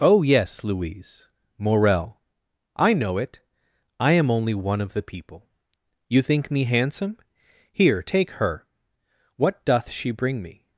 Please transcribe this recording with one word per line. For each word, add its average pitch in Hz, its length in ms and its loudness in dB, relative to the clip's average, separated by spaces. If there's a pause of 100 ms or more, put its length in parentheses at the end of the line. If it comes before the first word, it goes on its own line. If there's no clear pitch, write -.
Oh, 190 200 6
yes 135 400 2
Louise 92 640 -8 (320)
Morel; 104 600 2 (560)
I 202 160 2
know 104 280 -2
it! - 200 -8 (600)
I 135 140 2
am 160 180 4
only 113 240 0
one 101 260 -2
of 101 120 -6
the 104 100 -4
people! - 420 -16 (640)
You 127 140 4
think 147 260 -2
me 139 140 -2
handsome? 131 560 -2 (520)
Here 127 300 2
take 92 300 -2
her! 85 340 -4 (680)
What 160 300 -2
doth 123 260 0
she - 200 -8
bring 127 300 -6
me? 85 220 -16 (140)